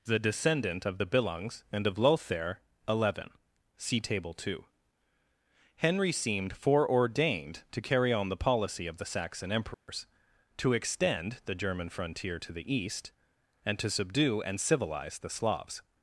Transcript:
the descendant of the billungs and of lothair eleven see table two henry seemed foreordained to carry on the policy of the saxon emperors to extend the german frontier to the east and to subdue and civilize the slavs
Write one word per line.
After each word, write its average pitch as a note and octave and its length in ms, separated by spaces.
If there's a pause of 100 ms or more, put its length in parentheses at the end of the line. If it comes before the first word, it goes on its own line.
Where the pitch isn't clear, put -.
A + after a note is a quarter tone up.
the A2 140
descendant A2 680
of F#2+ 120
the G2 100
billungs G2 680
and G#2 120
of G2 140
lothair F#2+ 600 (260)
eleven A2 440 (460)
see - 220
table F2+ 340
two - 320 (1080)
henry F#3 380
seemed G2 440
foreordained B2 1160
to A#2 80
carry B2+ 320
on G2+ 160
the F#2 80
policy G#2 500
of D#2+ 120
the - 60
saxon F2+ 460
emperors - 560 (500)
to C3+ 160
extend A2 760
the G2 100
german F2+ 320
frontier F2 500
to - 140
the E2+ 200
east - 380 (540)
and G#2 160
to G#2+ 100
subdue G#2+ 500
and G2 200
civilize D#2 580
the E2+ 120
slavs - 520 (200)